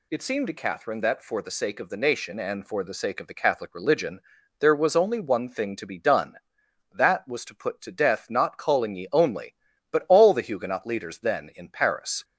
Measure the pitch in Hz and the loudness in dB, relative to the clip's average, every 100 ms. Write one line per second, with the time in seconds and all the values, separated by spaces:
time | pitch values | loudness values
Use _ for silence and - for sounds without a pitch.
0 | _ 156 - 269 240 156 110 78 - 110 | _ -8 -4 -2 -2 -4 -4 -4 -8 -2
1 | 107 131 - 110 92 - 107 101 92 101 | 0 -2 -4 -6 -6 -4 -4 -4 -10 -2
2 | 143 127 - 104 95 101 98 104 90 95 | 0 0 -6 -8 -6 -6 -6 -6 -6 -6
3 | 104 95 82 - 113 90 85 85 107 151 | -6 -6 -14 0 0 0 -10 -6 0 0
4 | 85 92 _ _ _ _ 147 147 156 170 | -2 -10 _ _ _ _ 2 4 2 2
5 | 190 233 147 120 123 120 101 98 98 90 | 0 -4 0 0 0 -6 -6 -6 -10 -2
6 | 143 123 73 - _ _ _ _ _ 95 | 4 4 2 -12 _ _ _ _ _ 0
7 | 143 185 - 120 - 107 120 - - 90 | 2 2 -4 -10 -12 -6 -6 -6 -14 0
8 | 147 110 - 117 160 - - 139 110 95 | 2 2 -2 0 0 -2 0 0 0 -6
9 | 92 147 165 87 57 _ _ _ _ 156 | 0 2 2 0 -10 _ _ _ _ -4
10 | - 185 220 135 104 98 95 95 113 117 | 6 8 10 6 -2 -6 -4 -6 -4 -6
11 | 87 - 113 90 76 82 87 - 127 - | -6 -4 -4 -4 -8 -18 -18 -2 0 0
12 | - - - | -8 -10 -10